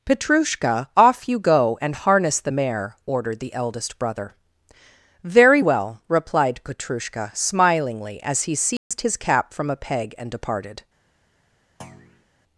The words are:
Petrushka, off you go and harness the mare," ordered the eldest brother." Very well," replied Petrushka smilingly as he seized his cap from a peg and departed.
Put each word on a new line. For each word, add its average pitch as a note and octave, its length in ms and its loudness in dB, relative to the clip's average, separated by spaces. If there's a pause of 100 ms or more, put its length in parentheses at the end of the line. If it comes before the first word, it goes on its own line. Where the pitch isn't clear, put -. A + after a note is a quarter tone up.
Petrushka, G3 800 0 (100)
off A#3+ 320 4
you B3 80 -2
go C#3+ 420 2
and D3+ 160 -4
harness F#3+ 440 2
the - 120 -4
mare," A#2+ 460 -2 (100)
ordered A#2 360 -4
the B2+ 120 -10
eldest A#2 460 -8
brother." G#2+ 380 -6 (880)
Very B3 360 8
well," A#2 480 0
replied D#3 580 0
Petrushka A#2 680 -8
smilingly C#3 920 -2
as C#3 200 -4
he C#3+ 120 -4
seized - 460 -6
his A3+ 160 -2
cap - 380 -2
from D3 160 -4
a C3+ 60 -4
peg A#2 420 -6
and A#2+ 120 -10
departed. G#2+ 540 -8 (1700)